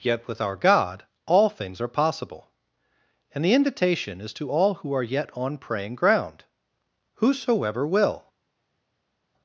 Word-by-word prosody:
"Yet 120 -1 -1
with 115 -2 -8
our 100 -2 -2
God - - +3 0.2
all 195 +6 +6
things 95 - -9
are 120 - -3
possible, 150 +6 -3 0.9
and 145 +4 -2
the 190 - +5
invitation 180 - +1
is 110 +2 -10
to 150 - -8
all 185 +6 +1
who 140 -2 -6
are 130 -2 0
yet 135 +6 -3
on 130 +4 -4
praying 115 -3 -6
ground; 205 - +1 0.7
'Whosoever 225 - 0
will.'" 200 +5 +1
145 Hz, 140 wpm, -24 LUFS, 115-195 Hz, 0.9 s, all